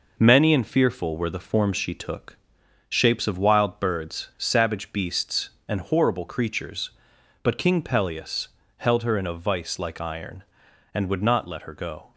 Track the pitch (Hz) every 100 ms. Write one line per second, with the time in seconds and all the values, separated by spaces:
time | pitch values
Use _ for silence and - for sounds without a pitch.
0 | _ _ 113 131 156 147 110 135 127 -
1 | 82 80 85 87 - 110 101 92 - 85
2 | - 82 - - _ _ _ _ _ -
3 | 120 117 - 90 101 104 104 - 95 85
4 | 80 - - _ - 120 113 104 - 104
5 | 90 - - - - _ - 104 87 160
6 | 139 90 85 - 117 - - 98 - _
7 | _ _ _ _ 123 - 180 180 160 123
8 | 95 80 - - - _ _ _ 123 117
9 | 117 104 92 85 98 92 82 - 85 -
10 | 82 80 85 95 _ _ _ _ _ 107
11 | 95 95 107 120 - 78 - 78 87 78
12 | -